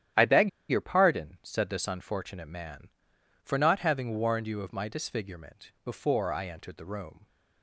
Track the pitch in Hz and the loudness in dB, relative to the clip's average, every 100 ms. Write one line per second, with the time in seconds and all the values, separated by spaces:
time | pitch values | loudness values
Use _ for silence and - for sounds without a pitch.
0 | _ - 113 135 214 _ - 117 - 185 | _ 4 6 6 4 _ -2 -2 2 6
1 | 190 101 78 92 - - 101 95 - 92 | 6 4 -6 -14 -6 -2 -2 -2 -4 -6
2 | - 101 - 92 78 87 82 71 - _ | -4 -6 -6 -12 -10 -10 -10 -12 -18 _
3 | _ _ _ _ - 135 151 196 170 135 | _ _ _ _ -4 2 4 4 2 0
4 | 123 107 113 113 110 104 98 101 107 - | -2 0 2 0 -2 -4 -4 -4 -4 -6
5 | - 117 98 87 80 - - _ - - | -6 -6 -6 -12 -14 -18 -20 _ -12 -4
6 | 151 123 95 82 95 80 - 87 82 101 | 0 0 0 -2 -6 -8 -12 -12 -8 -8
7 | 82 82 - _ _ _ | -10 -16 -20 _ _ _